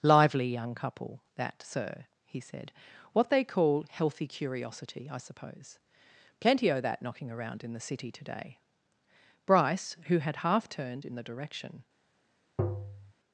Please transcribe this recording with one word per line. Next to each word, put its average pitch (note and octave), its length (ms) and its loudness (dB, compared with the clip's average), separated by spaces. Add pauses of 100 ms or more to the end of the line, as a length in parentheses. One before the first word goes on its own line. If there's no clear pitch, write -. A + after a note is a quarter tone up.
"Lively D3+ 440 6
young A#2+ 260 -4
couple, B2 480 -8 (140)
that, - 260 -6
sir!" - 460 -8 (180)
he - 140 -10
said. - 320 -12 (420)
"What A#3+ 160 4
they C4+ 140 4
call D3+ 440 2
healthy D#3 380 -2
curiosity, B2 840 -8
I C3 120 -10
suppose? - 580 -16 (640)
Plenty B3+ 320 4
o' C3 100 2
that A#2 220 -2
knocking B2 260 -8
around A#2 340 -8
in A#2 100 -8
the A2+ 140 -10
city B2+ 240 -8
today." - 460 -12 (880)
Bryce, F3 520 4 (100)
who F3 100 4
had D3+ 200 0
half F#3+ 300 2
turned C3 380 -8
in A#2+ 120 -10
the A#2+ 80 -8
direction B2+ 600 -12 (1500)